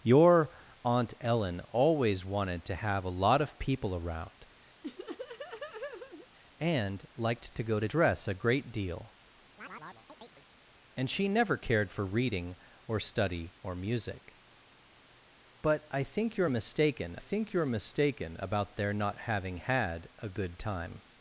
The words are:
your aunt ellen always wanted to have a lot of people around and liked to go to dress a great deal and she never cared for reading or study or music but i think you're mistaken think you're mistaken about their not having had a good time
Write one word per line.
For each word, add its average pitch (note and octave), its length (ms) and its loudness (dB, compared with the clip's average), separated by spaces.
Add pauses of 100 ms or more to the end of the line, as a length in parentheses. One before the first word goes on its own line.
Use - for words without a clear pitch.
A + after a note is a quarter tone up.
your D#3 460 8 (340)
aunt A#2+ 380 2
ellen G#2 400 0 (100)
always A#2+ 540 4
wanted F#2+ 400 -2
to G2 100 -4
have G2 300 -2
a F#2 40 -2
lot G2 320 4
of - 180 -4
people A2+ 360 -2
around E2 520 -8 (2000)
and A#2 420 -2 (140)
liked A#2 400 -4
to A2+ 80 -2
go A2 160 0
to G#2+ 80 0
dress C#3+ 400 2
a G2+ 60 -2
great A#2+ 360 0
deal G2+ 440 -6 (1800)
and C3 120 -2
she G3 200 0
never G3 280 2
cared G#2+ 360 2
for G#2 140 -2
reading F#2+ 500 0 (320)
or A2 120 0
study F2+ 600 -2
or F#2 140 -6
music G2 580 -4 (1300)
but D3+ 300 2
i C#3 100 0
think G#3+ 360 -2
you're F3 120 4
mistaken B2 680 0
think G#3 380 -4
you're E3+ 120 2
mistaken A#2 720 -2
about G2+ 380 -2
their G2+ 180 0
not G#2 300 -2
having F#2+ 340 -2
had F2+ 500 -2 (140)
a G#2+ 80 -6
good F2+ 280 -4
time F#2+ 440 -6 (180)